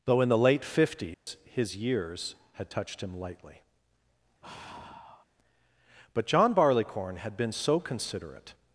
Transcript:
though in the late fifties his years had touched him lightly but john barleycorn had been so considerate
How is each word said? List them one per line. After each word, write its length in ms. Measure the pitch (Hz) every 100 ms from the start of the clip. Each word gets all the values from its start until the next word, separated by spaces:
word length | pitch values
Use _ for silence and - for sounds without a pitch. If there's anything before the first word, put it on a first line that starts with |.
though 160 | - 123
in 80 | 123
the 80 | 113
late 280 | 127 143
fifties 720 | - - 156 - 87 87 - -
his 300 | _ - 107
years 600 | 95 117 120 82 85 - - _
had 180 | - -
touched 320 | - 98 -
him 180 | 98 90
lightly 440 | 90 85 78 - _ _ _ _ _ _ _ _ - - - - - - - - _ _ _ _ _ _ _ - -
but 140 | - 110
john 260 | 156 226
barleycorn 640 | 196 151 123 107 110 92 90
had 200 | 110 101
been 160 | 117
so 260 | 107 - 160
considerate 760 | 170 117 - 98 82 65 - - _